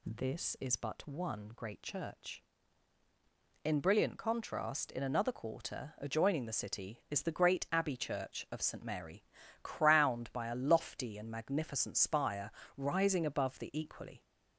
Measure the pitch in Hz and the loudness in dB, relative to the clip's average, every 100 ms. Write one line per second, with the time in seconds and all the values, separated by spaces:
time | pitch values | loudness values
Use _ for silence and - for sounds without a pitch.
0 | - 110 131 160 - - 131 - 113 - | -6 -2 -2 -2 -4 -4 -4 -2 -4 -6
1 | - 143 175 104 104 117 110 104 - 196 | -8 -4 -4 -4 -8 -8 -8 -8 -8 -6
2 | 120 - - - _ _ _ _ _ _ | -6 -8 -14 -14 _ _ _ _ _ _
3 | _ _ _ _ _ _ 156 151 170 214 | _ _ _ _ _ _ 0 2 4 4
4 | 139 - 226 233 - - 110 135 - - | 4 0 -2 -2 -2 -4 -4 -4 -6 -2
5 | 135 151 214 - - - - 107 139 - | 0 2 0 -2 -8 -6 -8 -8 -8 -8
6 | 143 156 190 165 113 107 101 - 95 117 | -2 4 4 2 -2 -4 -4 -6 -6 -10
7 | _ 147 - 151 180 185 - 165 160 131 | _ -2 -2 4 4 4 2 0 0 -2
8 | - 101 98 - - - - - 117 95 | -2 -4 -4 -8 -8 -4 -4 -4 -6 -6
9 | 85 208 _ - - - - - 151 156 | -6 -14 _ -20 -20 -12 -10 4 8 8
10 | 143 120 120 123 117 123 139 165 - - | 6 2 -4 -4 -2 0 6 6 4 -6
11 | 120 104 110 113 113 143 156 147 107 - | -6 -6 -6 -6 -2 -2 0 -4 -2 0
12 | - 151 131 101 101 - - - 135 175 | 2 2 0 -2 -6 -10 -16 -6 -2 2
13 | 196 190 156 143 135 - - 151 151 - | 2 2 2 2 0 -2 -6 -6 -6 -10
14 | 101 - _ _ _ | -12 -12 _ _ _